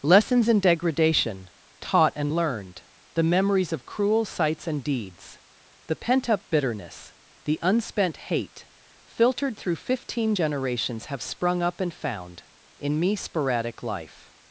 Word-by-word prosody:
Lessons 215 - +6
in 225 -3 +6
degradation, 160 - +2 0.3
taught - - +4
and 145 0 -2
learned, 115 - -3 0.3
The 165 0 +3
memories 190 -1 +2
of 135 - -5
cruel 215 +2 +1
sights 160 -5 -2
and 150 -4 -2
deeds, 115 - -6 0.5
The 160 - 0
pent 250 0 +1
up 205 -3 0
bitterness, 120 - -2 0.3
the 150 +1 -1
unspent 195 -1 +1 0.2
hate - - -3 0.4
Filtered 245 0 +1
through 175 -2 -2
fifteen 230 -2 -1
generations 135 - -1
have 140 -5 -6
Sprung 180 0 -1
up 175 +2 -1
and 175 -3 -2
found 90 -6 -7 0.3
in 145 +1 -2
me 185 +5 +2
sporadic 125 - -2
life. 100 -10 -8
160 Hz, 135 wpm, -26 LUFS, 125-195 Hz, 0.5 s, Lessons